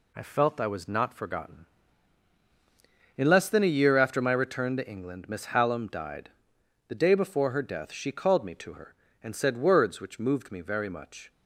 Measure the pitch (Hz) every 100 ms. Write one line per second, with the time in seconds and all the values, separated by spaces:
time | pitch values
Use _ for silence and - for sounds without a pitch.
0 | _ - - - 147 143 110 101 87 107
1 | 127 - 95 85 80 76 82 _ _ _
2 | _ _ _ _ _ _ _ _ _ _
3 | _ - 139 185 - 214 196 139 139 135
4 | 131 135 127 127 127 - 127 131 127 98
5 | 90 92 95 104 - 123 120 120 110 87
6 | 78 71 65 _ _ _ _ _ _ 110
7 | 170 196 190 147 139 135 131 85 76 -
8 | 139 - 190 185 101 82 - 76 76 _
9 | _ _ 117 107 139 120 156 180 107 -
10 | 92 - 117 139 - 92 85 104 104 85
11 | 69 - - _